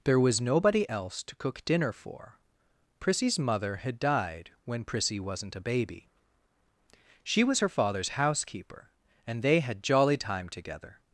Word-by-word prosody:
There 130 -3 +5
was 125 -3 +4
nobody 205 - +3
else 100 -5 -6
to - - -13
cook - - -7
dinner 155 -7 +2
for. - - -17 0.6
Prissy's 235 +2 +2
mother 105 -7 -1
had 125 +1 -7
died 90 - -1
when 120 -1 -6
Prissy 110 -3 -1
wasn't 100 0 -7
a - - -9
baby. 115 -4 -4 1.1
She 220 - +3
was 265 +1 +3
her 200 - +3
father's 100 - -1
housekeeper, 145 +1 -2 0.4
and 115 0 -6
they 150 +5 +6
had 115 -10 -6
jolly 140 +3 +5
time 95 -7 -5
together. - - -13
120 Hz, 150 wpm, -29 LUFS, 100-145 Hz, 1.1 s, they